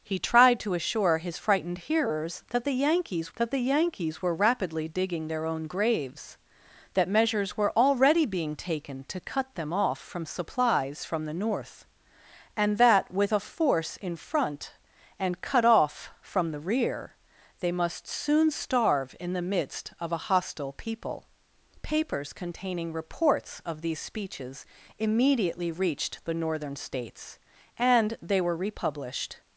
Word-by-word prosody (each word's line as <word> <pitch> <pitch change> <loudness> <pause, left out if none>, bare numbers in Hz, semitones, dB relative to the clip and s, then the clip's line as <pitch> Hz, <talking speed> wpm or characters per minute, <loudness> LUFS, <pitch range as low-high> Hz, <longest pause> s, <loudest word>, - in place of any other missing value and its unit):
He 195 -2 -3
tried 245 +2 +8
to 205 -3 -2
assure 175 -1 +2
his 175 0 -6
frightened 180 -4 +1
hearers 175 - -1
that 245 -1 0
the 280 - 0
Yankees 265 - 0
that 235 0 -1
the 275 - 0
Yankees 250 - 0
were 175 -2 +1
rapidly 180 -6 +1
digging 170 -2 -3
their 160 0 -3
own 160 -1 -3
graves; 185 - -2 0.6
that - - +3
measures 215 -1 +2
were 210 -1 +2
already 280 +5 +6
being 165 - -3
taken 145 -6 -6
to 185 +7 -7
cut 265 +6 -4
them 165 -3 -5
off 200 +3 +1
from 170 -2 -8
supplies 170 - 0
from 155 -1 -3
the 155 - -5
North; 210 +5 -4 0.7
and 210 -1 +2
that 235 -7 +6
with 200 +2 +1
a 210 - +4
force 195 - 0
in 180 -4 -5
front, 250 - -3 0.4
and 185 -1 -2
cut 245 -4 +3
off 220 -11 +5
from 170 -4 -1
the 150 - -6
rear, 225 - -2 0.4
they 175 -1 0
must 175 -1 -2
soon 310 +2 +3
starve 220 - +1
in 175 +1 -4
the 180 - -2
midst 185 +1 -3
of 170 0 -5
a 165 - -3
hostile 180 -7 0
people. 225 +10 -7 0.6
Papers 305 - -2
containing 175 -1 -6
reports 165 - 0
of 165 -2 -6
these 165 -2 -3
speeches 140 -11 -8 0.3
immediately 220 -6 +2
reached 170 -3 -2
the 165 - -2
Northern 155 -3 -3
States, 130 -4 -8 0.4
and 235 -2 +4
they 195 -2 +1
were 175 -1 0
republished. 155 -8 -4
185 Hz, 150 wpm, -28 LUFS, 160-230 Hz, 0.7 s, tried